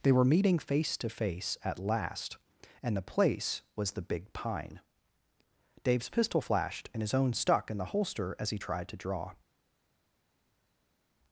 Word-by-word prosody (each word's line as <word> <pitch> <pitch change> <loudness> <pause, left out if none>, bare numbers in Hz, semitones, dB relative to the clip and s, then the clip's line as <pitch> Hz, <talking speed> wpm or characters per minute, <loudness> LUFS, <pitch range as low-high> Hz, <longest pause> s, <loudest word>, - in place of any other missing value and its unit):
They 135 - +7
were 125 -1 +7
meeting 180 +6 +6
face 150 0 +1
to 115 - -3
face 100 -5 -2
at - - -2
last 105 +4 -2 0.4
and 115 -4 0
the 95 - -1
place - - +2
was 105 -2 0
the - - -5
big 85 +4 -5
Pine. - - -5 1.0
Dave's 125 -1 +2
pistol 230 -2 +2
flashed - - -1
and 110 - -3
his 105 +2 -2
own 130 -2 +4
stuck 110 - +3
in 105 - -3
the 95 - -2
holster 110 - -2
as 105 - -1
he 105 - -3
tried 95 -3 -4
to - - -9
draw. - - -5
110 Hz, 160 wpm, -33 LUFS, 100-135 Hz, 1.0 s, They